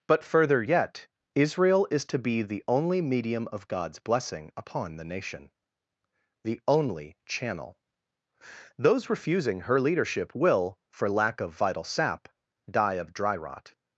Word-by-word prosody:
But 155 -1 +5
further 155 -7 +4
yet, 105 - 0 0.3
Israel 185 +7 +4
is 150 -1 0
to 145 - -2
be 115 -2 0
the 105 -2 -6
only 165 +9 +2
medium 120 -6 -1
of 105 -2 -10
God's - - -5
blessing 75 +1 -3
upon 80 - -8
the 80 - -12
nation 85 -6 -9 0.9
the 115 +1 -4
only 130 - +1
channel. - - -6 1.0
Those 235 0 +4
refusing 175 - -1
her 125 +6 +3
leadership 145 +6 0
will, 90 +1 +3
for - - -2
lack 105 +2 +1
of 85 - -5
vital - - -1
sap, - - -1 0.4
die 105 -3 +2
of 85 -1 -7
dry 105 +1 0
rot. 80 -3 -13
115 Hz, 140 wpm, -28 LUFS, 95-150 Hz, 1.0 s, But